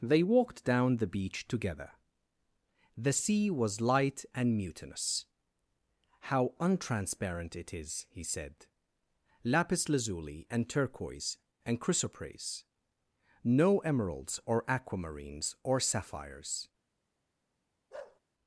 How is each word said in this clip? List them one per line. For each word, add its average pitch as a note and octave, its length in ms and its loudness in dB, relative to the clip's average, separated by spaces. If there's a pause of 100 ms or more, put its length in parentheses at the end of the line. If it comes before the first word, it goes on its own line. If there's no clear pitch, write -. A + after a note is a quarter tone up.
They D3+ 200 4
walked A#3+ 420 2
down B2+ 300 4
the A2+ 160 0
beach F#2+ 360 -4
together. E2+ 440 -4 (1040)
The C3 160 2
sea G#3 380 2
was A2 300 2
light C3+ 520 4
and A#2+ 240 2
mutinous. - 680 -4 (960)
"How B2+ 380 0
untransparent G2+ 960 -2
it F2 160 -10
is," D#2 380 -8
he F2 140 -12
said, D2 420 -8 (760)
"lapis E3 460 2
lazuli F2 600 -2
and A#2 180 0
turquoise F2 680 -4 (280)
and A#2 140 0
chrysoprase - 840 -4 (800)
no D#3 360 6
emeralds G2 680 -2
or A2+ 200 2
aquamarines, D#2+ 1000 -4
or C3 160 2
sapphires." D2 880 -4 (1800)